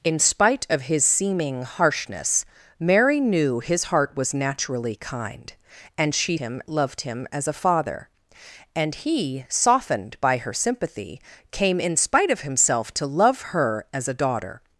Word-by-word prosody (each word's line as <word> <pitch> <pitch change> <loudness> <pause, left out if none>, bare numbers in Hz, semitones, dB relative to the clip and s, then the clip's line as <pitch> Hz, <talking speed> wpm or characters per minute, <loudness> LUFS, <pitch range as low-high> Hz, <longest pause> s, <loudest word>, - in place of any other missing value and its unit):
In 165 -1 0
spite 215 - +4
of 155 -4 0
his 150 +1 +2
seeming 165 -10 +2
harshness, 130 - 0 0.4
Mary 215 - +4
knew 160 - +1
his 175 +7 -1
heart 150 -6 +1
was 130 0 -2
naturally 135 -4 -3
kind, 65 -9 -10 0.4
and 150 -2 0
she 170 +1 +1
him 125 -4 -6
loved 150 -4 -3
him 125 -2 -7
as 145 0 -4
a 155 - -2
father. 165 -1 -1 0.6
And 155 -2 -2
he, 140 - -3
softened 250 +1 +2
by 130 -2 +3
her 120 - -9
sympathy, 240 +1 -4 0.3
came 185 -3 +1
in 170 -1 -2
spite 380 - +4
of 240 - -1
himself 120 -5 +2
to 145 - -2
love 210 - +3
her 110 - -1
as 135 -2 -4
a 135 - -3
daughter. 130 -1 -4
150 Hz, 155 wpm, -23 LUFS, 130-185 Hz, 0.6 s, spite